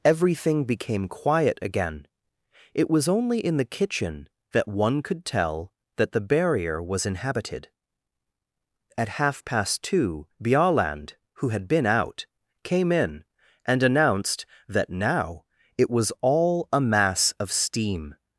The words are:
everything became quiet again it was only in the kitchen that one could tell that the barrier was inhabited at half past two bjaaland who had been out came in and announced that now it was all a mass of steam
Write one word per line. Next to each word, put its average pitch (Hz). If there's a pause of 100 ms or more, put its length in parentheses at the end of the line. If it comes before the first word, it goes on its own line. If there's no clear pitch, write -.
everything 160
became 107
quiet 147
again 87 (680)
it 156
was 156
only 233
in 165
the 131
kitchen 82 (260)
that 117
one 107
could 170
tell 82 (260)
that 110
the 113
barrier 101
was 92
inhabited 110 (1300)
at -
half 143
past -
two 90 (160)
bjaaland 113 (200)
who 131
had 98
been 151
out 107 (380)
came 180
in 87 (420)
and 127
announced 127 (220)
that 98
now 92 (340)
it 123
was 117 (100)
all 170
a 139
mass 104
of 98
steam 92 (220)